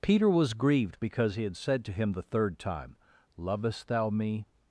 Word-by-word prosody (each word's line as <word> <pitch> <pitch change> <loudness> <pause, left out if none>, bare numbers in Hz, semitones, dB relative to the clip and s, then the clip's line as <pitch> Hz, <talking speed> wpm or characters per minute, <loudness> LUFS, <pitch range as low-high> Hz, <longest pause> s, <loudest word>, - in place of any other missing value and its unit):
Peter 210 +1 +6
was 165 -10 +4
grieved 125 - +2
because 115 -2 0
he 115 - -3
had 100 -4 -4
said 130 +3 -1
to 105 - -7
him 105 0 -1
the 95 - -7
third 105 -7 0
time: - - -7 0.4
Lovest 100 +5 -3
thou 115 -2 +1
me? 110 0 -2
110 Hz, 190 wpm, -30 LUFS, 105-125 Hz, 0.4 s, Peter